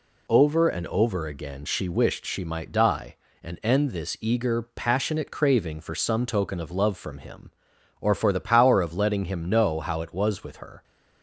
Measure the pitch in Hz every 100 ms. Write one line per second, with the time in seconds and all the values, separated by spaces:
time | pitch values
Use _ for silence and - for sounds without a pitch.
0 | _ _ - 117 147 160 165 - 85 90
1 | 117 92 78 71 71 69 73 - 92 87
2 | 113 - - - 82 80 - 107 110 69
3 | 57 - _ _ 80 85 110 135 147 90
4 | 76 - 110 120 123 117 117 - 120 127
5 | - 160 - - 143 127 82 78 - 82
6 | - 113 123 107 98 92 80 92 107 95
7 | - 69 - 95 87 _ _ _ _ _
8 | 101 101 107 92 - 117 127 110 85 87
9 | 104 101 90 92 85 110 95 80 78 82
10 | 82 90 107 98 - - - - _ _
11 | _ _